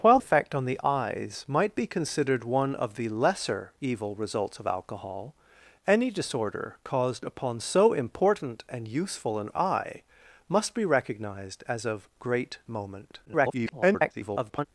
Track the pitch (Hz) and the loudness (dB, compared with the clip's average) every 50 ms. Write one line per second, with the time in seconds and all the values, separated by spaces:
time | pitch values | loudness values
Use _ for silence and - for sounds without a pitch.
0 | - 220 247 269 - - - 147 - _ - 139 131 127 131 - - 139 143 135 | 10 8 8 8 6 4 2 2 2 _ -2 -2 0 -2 -2 0 2 2 2 2
1 | 120 104 - 101 107 107 98 - - - 139 151 196 208 _ - 233 - - 190 | 0 -2 -2 -4 -6 -8 -8 -12 -8 -2 0 2 0 2 _ -2 -4 -2 -2 -2
2 | 156 - - - 143 139 135 120 110 117 123 135 135 139 139 - 127 113 104 - | -2 -2 0 0 2 2 0 0 0 0 2 2 2 2 0 -2 -4 -4 -4 -4
3 | 117 110 107 110 131 175 190 - - - 110 98 98 - _ _ 139 131 123 101 | -4 -4 0 2 2 2 2 0 -2 -2 -2 -4 -4 -10 _ _ -4 -4 -4 -4
4 | 107 104 101 101 107 98 - 110 101 104 - - 107 95 92 92 - - 110 98 | -4 -6 -4 -6 -6 -4 -2 -2 -2 -2 -6 -6 -4 -4 -4 -4 -6 -10 -12 -10
5 | - 95 95 98 101 143 - _ _ _ _ _ - - _ _ _ - 202 226 | -10 -10 -10 -10 -10 -12 -16 _ _ _ _ _ -20 -20 _ _ _ 4 4 4
6 | 247 254 202 180 - - - 123 110 101 - - - - - _ _ - 147 131 | 4 0 -2 -4 -4 -2 -2 -2 -2 -2 -4 -6 -8 -8 -12 _ _ -2 0 0
7 | 127 127 120 - - - _ - 139 127 117 113 - - - 180 202 226 - 151 | 0 0 -2 -4 -8 -10 _ -6 -4 -4 -4 -4 -6 2 4 6 6 6 6 2
8 | 123 110 _ - 185 196 214 - 160 127 113 - - - - 123 113 110 110 143 | -2 -4 _ 2 4 4 4 2 -2 -10 -10 -12 -12 -12 -10 -10 -8 -4 -4 -4
9 | 190 196 - - - 123 107 107 104 107 - - 170 190 151 104 - - - - | -4 -4 -6 -6 -4 -4 -4 -2 -4 -4 -2 -2 0 0 0 -2 -4 -6 -12 -14
10 | _ _ _ _ - - - _ _ _ 170 208 208 - _ 240 220 170 147 131 | _ _ _ _ -20 -20 -20 _ _ _ 2 2 2 2 _ -2 2 4 4 2
11 | - - 113 104 107 104 98 98 98 95 - _ - - 123 113 104 117 110 101 | 2 0 -8 -6 -6 -8 -8 -10 -12 -12 -14 _ -6 -6 -6 -4 -2 -4 -4 -4
12 | - _ _ _ - 123 123 123 127 - - - _ - 113 107 101 98 98 98 | -8 _ _ _ -4 -2 0 0 -2 -4 -10 -16 _ -8 -8 -8 -8 -8 -12 -16
13 | 110 _ - - _ - - 156 139 - - 127 117 110 - 143 170 185 208 185 | -16 _ -20 -20 _ -2 2 4 4 4 4 0 -2 -2 0 4 4 4 6 4
14 | 160 - - - 104 104 101 113 127 - - - 147 _ | 2 0 0 -8 -6 -2 -2 -2 -2 -4 -4 -4 -4 _